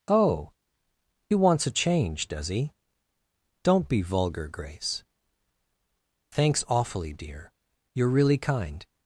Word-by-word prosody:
'Oh! 210 +1 +3 0.8
He 210 - +3
wants 180 -6 +4
a - - -1
change, 160 - 0
does 75 0 -7
he?' 120 - -3 0.9
'Don't 180 -1 +4
be 120 -7 +1
vulgar, 90 -3 -3
Grace. - - -6 1.3
Thanks 145 0 +2
awfully, 110 -10 -2
dear. 75 -1 -15 0.4
You're 125 -1 +1
really 140 +2 +5
kind.' 100 - -4
125 Hz, 115 wpm, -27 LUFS, -, 1.3 s, really